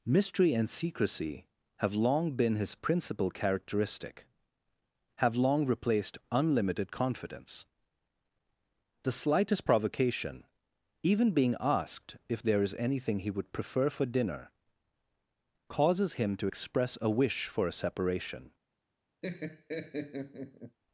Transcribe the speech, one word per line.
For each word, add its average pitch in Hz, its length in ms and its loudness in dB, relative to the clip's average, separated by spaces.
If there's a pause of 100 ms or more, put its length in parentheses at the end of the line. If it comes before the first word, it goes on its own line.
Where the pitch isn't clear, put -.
Mystery 165 500 4
and 113 120 2
secrecy 87 760 -2 (320)
have 101 160 0
long 135 380 2
been 117 240 2
his 104 180 -2
principal 110 560 -2
characteristic, - 960 -2 (920)
have 120 200 2
long 135 300 2
replaced 113 500 0 (140)
unlimited 113 600 2
confidence. - 760 -6 (1400)
The 131 80 2
slightest 185 560 2
provocation, 107 800 0 (580)
even 208 280 4
being 127 280 4
asked - 560 -2 (140)
if 117 120 -2
there 101 220 2
is 95 120 -2
anything 120 440 -2
he 98 120 -2
would 98 200 -6
prefer 131 380 -2
for 139 160 -2
dinner, 120 460 -2 (1160)
causes 175 460 2
him 101 240 0
to 98 100 -2
express - 560 -2
a 113 80 0
wish 113 380 2
for 98 200 -2
a 85 60 -2
separation. 90 800 -4 (2500)